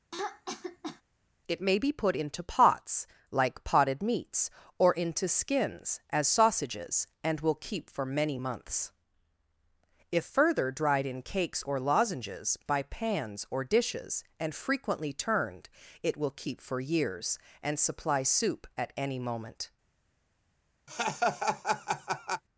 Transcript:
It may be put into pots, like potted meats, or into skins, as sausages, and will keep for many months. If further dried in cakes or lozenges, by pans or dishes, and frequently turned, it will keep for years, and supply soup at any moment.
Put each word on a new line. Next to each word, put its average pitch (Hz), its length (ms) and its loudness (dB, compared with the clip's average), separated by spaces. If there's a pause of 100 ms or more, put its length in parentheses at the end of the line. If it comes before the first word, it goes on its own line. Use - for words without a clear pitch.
(1500)
It 170 140 -2
may 196 160 4
be 277 140 2
put 190 240 2
into 147 260 -4
pots, - 640 4 (240)
like 131 340 2
potted 139 380 4
meats, - 480 -2 (280)
or 180 160 8
into 170 340 -2
skins, 170 720 -2 (100)
as 151 180 0
sausages, 147 800 2 (180)
and 156 160 0
will 156 160 2
keep - 340 -8
for 135 160 -4
many 143 320 0
months. - 580 -6 (1160)
If 170 140 2
further 214 500 2
dried 139 340 2
in 127 160 -4
cakes - 420 -2
or 139 160 -2
lozenges, 135 760 0 (100)
by 143 160 2
pans 143 680 -4
or 131 140 -2
dishes, - 600 0 (160)
and 156 140 -4
frequently 175 600 -2
turned, 131 560 -2 (340)
it 165 140 0
will 143 140 0
keep - 300 -8
for 127 180 -4
years, 131 600 -2 (220)
and 147 180 -2
supply 139 440 0
soup - 440 0 (100)
at 123 180 -4
any 135 220 -2
moment. 117 540 -6 (2750)